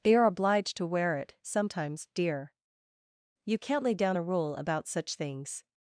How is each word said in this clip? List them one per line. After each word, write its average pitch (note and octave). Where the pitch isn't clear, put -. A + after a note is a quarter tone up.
"They G#3+
are A#3
obliged G3
to F3+
wear F3
it -
sometimes, E3+
dear. D3+
You G#3+
can't C#4
lay A#3+
down F#3+
a F3
rule E3
about D3+
such -
things." C#3